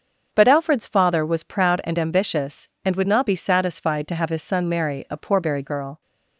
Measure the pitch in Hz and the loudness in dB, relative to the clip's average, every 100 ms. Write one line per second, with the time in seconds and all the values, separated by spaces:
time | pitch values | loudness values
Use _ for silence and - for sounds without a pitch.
0 | _ _ _ - 226 302 320 262 - 202 | _ _ _ 4 6 6 4 -2 0 0
1 | 180 170 156 165 - - 185 180 - 165 | 2 2 0 -2 -2 0 0 0 -2 -2
2 | 160 180 208 151 143 - - _ 190 180 | 0 0 0 -2 -4 -10 -16 _ -4 -2
3 | 190 220 262 185 - 185 185 - 165 151 | 0 0 0 -2 0 0 0 -2 -2 -2
4 | 151 165 165 160 - 185 175 170 156 139 | -4 -4 -2 -4 -2 -2 0 -2 -2 -4
5 | - - - 196 160 143 139 143 139 151 | -8 -12 0 0 0 -4 -4 -6 -6 -12
6 | _ _ _ | _ _ _